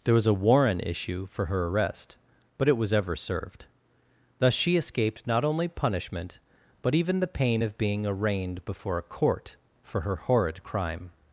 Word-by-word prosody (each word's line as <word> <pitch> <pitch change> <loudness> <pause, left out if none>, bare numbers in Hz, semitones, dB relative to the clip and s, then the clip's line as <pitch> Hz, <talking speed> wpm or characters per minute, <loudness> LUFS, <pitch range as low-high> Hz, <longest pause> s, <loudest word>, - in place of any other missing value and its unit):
There 120 - +4
was 115 -1 +5
a 110 - +7
warrant 110 0 +4
issue 90 +2 -4
for 100 - -3
her 90 -1 -1
arrest, 105 +5 -2 0.4
but 135 - +1
it 150 -4 +6
was 110 -2 0
ever 95 -6 +1
served. - - -4 0.7
Thus 130 -1 +5
she 175 +9 +4
escaped 115 -8 -1
not 115 +3 +2
only 160 +3 +1
punishment, 90 - -4 0.4
but 125 - +1
even 180 +3 +2
the 185 - +1
pain 120 -9 +1
of 110 -1 -2
being 105 -1 -1
arraigned 95 -3 -2
before - - -4
a - - -4
court - - -2 0.3
for - - -4
her 100 -1 -2
horrid 95 -4 +1
crime. 90 -3 -5
105 Hz, 175 wpm, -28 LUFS, 95-125 Hz, 0.7 s, a